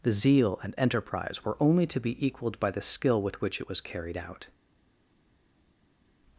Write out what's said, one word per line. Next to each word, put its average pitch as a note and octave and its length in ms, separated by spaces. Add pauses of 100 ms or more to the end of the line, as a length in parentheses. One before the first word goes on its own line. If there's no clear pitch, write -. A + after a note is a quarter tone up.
The B2 80
zeal A2+ 520
and G#2 140
enterprise A2 680
were - 160
only E3+ 240
to D#3+ 140
be A#2+ 260
equaled A#2 340
by G2+ 120
the G2+ 100
skill A#2+ 400
with G2 180
which - 220
it - 80
was F#2 140
carried E2+ 360
out. E2+ 300 (1900)